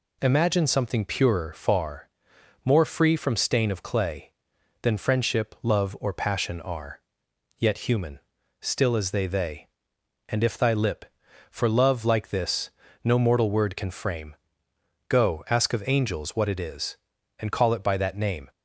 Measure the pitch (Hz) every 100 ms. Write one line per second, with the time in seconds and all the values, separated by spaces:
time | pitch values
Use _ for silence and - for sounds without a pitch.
0 | _ _ 135 143 175 180 151 139 123 117
1 | 101 - 131 98 80 - - 98 78 76
2 | - _ _ _ _ _ 127 147 156 -
3 | 160 160 - 113 - 120 110 92 - 117
4 | 92 73 - _ _ _ _ _ 120 107
5 | - 131 120 117 107 - 113 107 98 104
6 | 107 - 104 98 - 87 90 82 73 -
7 | _ _ _ _ _ _ 110 104 - 113
8 | 82 71 _ _ _ _ - - 131 117
9 | 95 101 95 95 85 73 _ _ _ _
10 | _ _ _ 110 113 - 120 110 107 87
11 | - _ _ - - - 117 110 135 127
12 | 110 113 - 95 87 - - _ - _
13 | 117 123 117 120 110 107 104 - 95 -
14 | 101 82 76 - _ _ _ _ _ _
15 | _ 127 107 78 - 120 - 110 104 139
16 | 117 82 76 - 104 92 82 71 - -
17 | _ _ _ _ 107 - 117 113 98 98
18 | 95 98 104 85 69 _